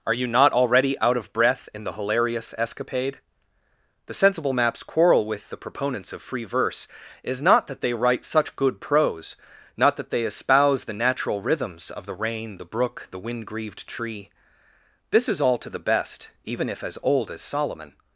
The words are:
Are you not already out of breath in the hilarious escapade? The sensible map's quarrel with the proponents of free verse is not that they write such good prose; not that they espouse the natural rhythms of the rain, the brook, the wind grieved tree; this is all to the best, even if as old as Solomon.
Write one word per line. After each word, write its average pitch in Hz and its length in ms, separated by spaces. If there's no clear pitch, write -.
Are 113 80
you 123 140
not 127 240
already 127 480
out 120 160
of 117 160
breath 120 440
in 107 80
the 98 80
hilarious 113 640
escapade? 127 640
The 110 80
sensible 156 380
map's 120 280
quarrel 160 440
with 107 240
the 104 80
proponents 120 540
of 113 120
free 123 200
verse 107 440
is 127 200
not 196 260
that 131 140
they 123 120
write 123 320
such - 300
good 127 260
prose; 123 540
not 135 200
that 135 120
they 120 140
espouse 135 600
the 110 80
natural 110 500
rhythms 113 480
of 92 160
the 95 80
rain, 110 420
the 87 80
brook, 120 460
the 92 80
wind 113 260
grieved 110 420
tree; 110 440
this 240 180
is 170 100
all 127 200
to - 100
the 92 80
best, - 540
even 123 220
if 107 160
as 92 200
old 127 260
as 82 140
Solomon. 90 500